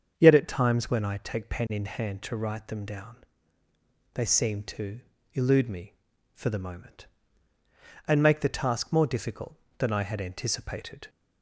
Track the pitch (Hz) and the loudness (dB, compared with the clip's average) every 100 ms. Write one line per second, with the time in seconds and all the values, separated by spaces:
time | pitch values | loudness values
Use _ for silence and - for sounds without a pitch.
0 | _ _ 160 147 - - 123 120 - 117 | _ _ 10 10 2 0 2 2 0 -4
1 | 104 101 - 120 - - 113 104 101 - | -2 -6 -6 -8 -6 -4 -4 -4 -6 -6
2 | 107 98 - 110 110 107 - 107 101 98 | -6 -6 -8 -6 -4 -6 -8 -8 -8 -10
3 | 110 120 - _ _ _ _ _ _ _ | -14 -20 -20 _ _ _ _ _ _ _
4 | _ - 117 - 117 104 104 - 101 113 | _ -4 0 2 0 -2 -8 -8 -8 -8
5 | _ _ _ 139 127 135 120 92 90 _ | _ _ _ -2 4 4 4 -6 -12 _
6 | _ _ _ - 120 104 92 87 - - | _ _ _ -6 -4 -4 -6 -10 -16 -20
7 | - _ _ _ _ _ _ _ - - | -20 _ _ _ _ _ _ _ -20 -14
8 | - 147 151 151 139 - 135 120 - 160 | 0 4 4 4 -2 -2 -2 -2 0 0
9 | 151 117 - - - - _ _ 120 104 | 2 -2 -6 -10 -14 -16 _ _ -2 -2
10 | 98 104 92 90 - - - 98 - - | -2 -6 -8 -6 -6 -6 -6 -10 -10 -16
11 | - _ _ _ | -18 _ _ _